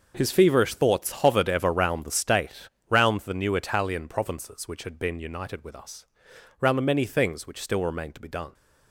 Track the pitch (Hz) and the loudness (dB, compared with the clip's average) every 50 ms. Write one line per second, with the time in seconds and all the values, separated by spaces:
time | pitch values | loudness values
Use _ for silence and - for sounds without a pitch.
0 | _ _ - - 135 - - - 190 175 135 131 107 - - - 143 120 101 87 | _ _ -4 -2 -2 2 6 6 6 8 8 4 2 2 2 2 2 2 2 2
1 | - - - - - 143 120 107 90 95 90 87 92 90 82 90 90 87 85 82 | 0 -8 -6 4 4 4 4 4 2 2 0 2 2 2 2 2 2 2 0 -4
2 | 78 78 - - - - 113 101 76 - - - - - _ _ _ _ 113 117 | -6 -4 -4 -4 0 2 2 2 0 -2 -14 -20 -20 -20 _ _ _ _ 4 4
3 | 117 113 107 98 - 98 95 92 98 101 98 90 - - - 104 98 95 92 85 | 6 4 2 0 -4 -6 -4 -2 0 0 0 0 -2 -2 -2 -2 -2 -2 -4 -6
4 | 80 78 - 107 110 - 87 80 - - - - - - 85 - - - 78 80 | -6 -6 -6 -4 -4 -4 -6 -8 -10 -14 -14 -14 -12 -12 -12 -10 -12 -14 -8 -6
5 | 90 87 85 82 80 80 82 85 92 87 - 78 - 76 69 67 - - - - | -6 -4 -4 -6 -10 -10 -10 -10 -10 -10 -10 -12 -12 -16 -16 -16 -18 -18 -20 -20
6 | _ _ _ _ _ - - - - - _ _ - 131 131 131 131 139 143 143 | _ _ _ _ _ -20 -20 -20 -20 -20 _ _ 0 2 2 2 0 0 0 0
7 | 123 98 - 151 131 92 78 76 - - 82 - - - 104 98 90 85 80 82 | 0 0 0 0 0 0 -2 -8 -14 -16 -14 -14 -6 -4 -2 -2 -2 -2 -4 -4
8 | 80 76 73 - 87 80 90 87 82 71 _ _ _ _ _ _ _ _ | -8 -8 -12 -16 -16 -10 -10 -10 -10 -10 _ _ _ _ _ _ _ _